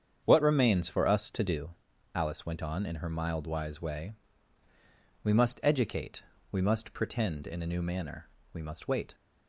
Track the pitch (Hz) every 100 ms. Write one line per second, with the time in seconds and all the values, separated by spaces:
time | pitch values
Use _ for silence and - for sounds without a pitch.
0 | _ _ - 160 151 147 123 92 - 98
1 | 82 104 - - 95 76 80 - _ _
2 | _ 92 78 73 - 82 78 80 95 80
3 | 82 82 82 82 78 80 78 78 82 76
4 | 87 110 _ _ _ _ _ _ _ _
5 | _ _ 107 107 120 - 143 143 113 82
6 | 65 - - _ _ 98 95 110 - -
7 | - - 107 76 - 85 85 87 87 92
8 | 76 - - _ _ 82 78 78 - 131
9 | - - _ _